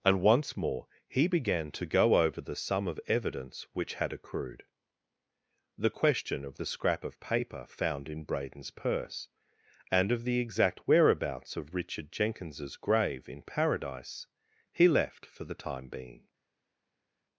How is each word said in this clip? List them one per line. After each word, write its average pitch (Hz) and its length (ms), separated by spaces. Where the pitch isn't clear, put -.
And 95 180
once 113 360
more 73 300
he 143 200
began 104 480
to - 120
go 98 300
over 80 260
the 73 140
sum 98 320
of 78 200
evidence 71 640
which 87 220
had - 180
accrued. 69 500
The 107 120
question 95 560
of 69 140
the 82 80
scrap - 400
of - 160
paper - 460
found 71 420
in 76 160
Braden's 69 460
purse, - 580
and 92 200
of 117 140
the 123 140
exact 104 480
whereabouts 101 680
of 78 200
Richard 82 360
Jenkins's 78 680
grave 92 520
in 71 140
Paradise, 78 840
he 175 160
left 101 360
for - 200
the 82 100
time 65 340
being. 64 380